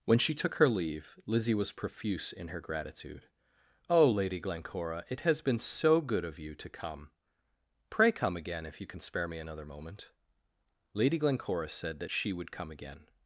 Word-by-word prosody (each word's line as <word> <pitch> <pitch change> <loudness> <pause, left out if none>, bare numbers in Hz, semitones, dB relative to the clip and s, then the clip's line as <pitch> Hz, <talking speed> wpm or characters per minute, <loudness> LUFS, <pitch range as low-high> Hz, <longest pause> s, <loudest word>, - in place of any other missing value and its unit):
When 115 - +7
she 155 +5 +4
took - - 0
her 155 -3 +7
leave, 80 -8 -4
Lizzie 115 +1 +2
was 105 -2 +1
profuse - - -2
in - - -11
her - - -7
gratitude. - - -8 0.6
"Oh, 160 -5 +8
Lady 95 -5 +1
Glencora, 85 -2 -6
it 130 - -6
has 160 -2 +3
been 130 -5 +1
so 160 +7 +5
good 115 - -2
of 85 -2 -8
you 75 -1 -10
to - - -11
come. 75 -1 -10 0.8
Pray 225 +1 +6
come 90 - -2
again, 85 -1 -6
if 80 - -13
you - - -9
can - - -13
spare 85 - -2
me 85 -1 -8
another 80 -1 -10
moment." 75 +7 -13 0.8
Lady 135 +10 +3
Glencora 145 -4 -1
said 80 -2 -2
that - - -7
she 100 - 0
would 90 -1 -8
come 85 -3 -9
again. 75 0 -14
90 Hz, 185 wpm, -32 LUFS, 80-125 Hz, 0.8 s, Oh